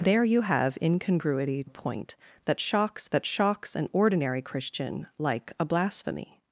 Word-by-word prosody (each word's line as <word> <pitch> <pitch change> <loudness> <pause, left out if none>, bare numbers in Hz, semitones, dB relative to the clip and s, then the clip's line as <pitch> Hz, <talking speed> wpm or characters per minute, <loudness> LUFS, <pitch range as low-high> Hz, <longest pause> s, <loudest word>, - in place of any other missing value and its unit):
There 215 +6 +6
you 235 +1 +5
have 135 - +1
incongruity 155 -6 +1
a - - -28
point 140 - -7 0.3
that - - +1
shocks 210 0 0
that - - +1
shocks 205 0 0
an 155 - -2
ordinary 170 -10 +3
Christian 135 +1 -5
like 145 -6 -2
a 165 - +2
blasphemy. 180 +6 -2
170 Hz, 145 wpm, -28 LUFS, 140-205 Hz, 0.3 s, There